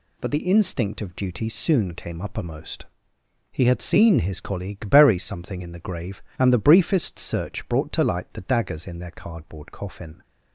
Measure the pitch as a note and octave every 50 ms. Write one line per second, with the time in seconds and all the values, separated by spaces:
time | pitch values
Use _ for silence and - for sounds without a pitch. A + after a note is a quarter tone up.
0 | _ _ _ _ - A#2+ C3 D#3 - F3+ F#3+ A3 G3+ - - - A2+ G2 G2+ -
1 | G#2+ F2+ - - G2+ F#2 - - A2 A2 - - - - D#3+ B2+ G2+ F2+ F2 -
2 | - F2+ E2+ E2 F2+ G2 - - F2+ E2 D#2+ D2+ - - - - - - _ _
3 | _ _ _ _ _ _ _ _ _ _ - - B2+ A#2+ B2+ - - - - F3+
4 | A3 A#3 F#3 A#2+ E2 F#2+ F#2 - - - G2 F2 F2+ G2 G2+ _ - G2 - C#3+
5 | D3+ B2+ G2 F2 - - G2+ F2 E2+ - G2 F2+ F2+ F2 E2+ E2+ - - F2+ E2+
6 | E2+ F2+ G2 - - - _ - C3 B2+ B2 A2+ - C#3+ D#3+ G3 E3+ - G3+ F3+
7 | - - _ - - - - G2 E2+ - - - - _ A#2+ B2+ - - - -
8 | D3+ A#2 F2 F2+ - _ _ A2 F#2 - B2+ A#2 A2 - E2 D#2 - F#2 F2 E2+
9 | F2+ F2 - - - E2+ E2 E2 D#2+ _ - D#2 D2+ - - - - - - -
10 | F2 D#2+ D#2 - _ _ _ _ _ _